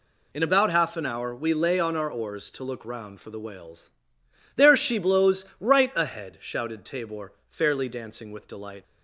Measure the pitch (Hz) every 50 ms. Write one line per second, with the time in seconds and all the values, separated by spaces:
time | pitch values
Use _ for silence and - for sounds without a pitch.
0 | _ _ _ _ _ _ _ 151 165 156 180 196 214 190 170 170 170 165 - 165
1 | 151 131 120 120 123 123 123 123 151 160 160 156 165 170 180 185 170 165 165 160
2 | 151 151 - 120 113 104 104 101 - - - - 139 127 131 110 - 113 123 120
3 | 107 101 98 95 - 113 104 110 107 110 101 92 85 82 82 - - - _ _
4 | _ _ _ _ _ _ _ _ _ _ _ - 277 294 285 240 - - 240 214
5 | 165 185 190 190 190 190 190 190 - - - _ 185 226 277 277 262 - - 175
6 | 156 120 - 107 101 95 90 - - - - 135 117 113 113 104 98 - - 131
7 | 117 104 107 107 101 95 _ _ _ _ - - 165 151 147 135 135 123 120 120
8 | 113 110 - - 113 104 104 104 - - 113 101 101 101 98 101 _ _ _ _